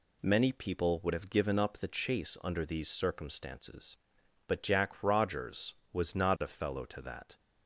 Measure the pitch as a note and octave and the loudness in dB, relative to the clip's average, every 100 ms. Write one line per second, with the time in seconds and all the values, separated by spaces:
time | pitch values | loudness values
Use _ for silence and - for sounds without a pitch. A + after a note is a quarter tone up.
0 | _ _ G2 G#2 C3 - - F2+ F2 E2+ | _ _ 4 4 4 0 -6 2 2 2
1 | E2+ E2 G2 G#2 G2+ G2+ G#2 - - - | 0 -2 2 2 4 2 2 -2 -6 -4
2 | - B2 - - F2+ E2 D#2 D#2+ D2+ - | -2 -2 -2 -6 -4 -2 -2 -2 -4 0
3 | F#2 - D2+ - C2+ B1+ - - - - | -2 -2 -8 -8 -8 -6 -8 -8 -12 -12
4 | _ _ _ _ - F2+ - G2 G2 - | _ _ _ _ -4 -2 2 4 2 0
5 | G2+ G#2+ G#2 D2 B1 - - - _ F2+ | 4 4 4 0 -6 -8 -10 -12 _ -2
6 | E2+ F#2+ F#2 F#2 D2 - D2+ C2+ - - | 0 2 2 2 0 -4 -4 -4 -8 -10
7 | B1+ A#1+ - - _ _ | -10 -12 -14 -20 _ _